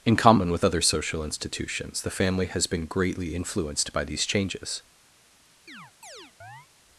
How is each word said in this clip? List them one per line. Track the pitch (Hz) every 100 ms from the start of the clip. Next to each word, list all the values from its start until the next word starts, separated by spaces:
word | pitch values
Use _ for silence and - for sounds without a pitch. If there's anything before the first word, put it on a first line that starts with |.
In | -
common | 110 117 110 87
with | 85
other | 98 85
social | - 78 - 82
institutions, | 76 - - - - - - -
the | -
family | - 95 92 90
has | 95 -
been | 90 80
greatly | 95 92 92 85
influenced | 85 90 104 76 73 -
by | 82
these | 71 76
changes. | - 104 95 - - - - _ _ _ _ _ _ _ - - - _ 831 508 311 _ 719 880 1047 _ _